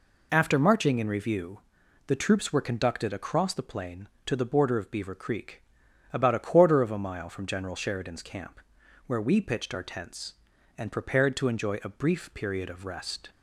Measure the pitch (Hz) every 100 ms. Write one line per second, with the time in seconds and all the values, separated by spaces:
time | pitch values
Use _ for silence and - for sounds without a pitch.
0 | _ _ _ 156 156 143 160 220 147 123
1 | 107 104 113 104 87 104 _ _ _ _
2 | - 139 - 208 - 147 - 120 127 -
3 | 107 98 - 151 185 - - 104 90 90
4 | 104 _ - 127 117 143 135 117 95 107
5 | 92 92 - 107 - - _ _ _ _
6 | _ 135 123 113 - 170 175 147 113 104
7 | 95 87 85 - 98 98 92 90 - 95
8 | 92 82 - 101 82 - _ _ _ -
9 | - 120 107 208 - 113 - 92 - -
10 | 87 - - _ _ _ _ - 107 -
11 | - 135 139 131 131 113 104 104 107 -
12 | 143 180 - - 104 95 90 87 95 87
13 | - - - _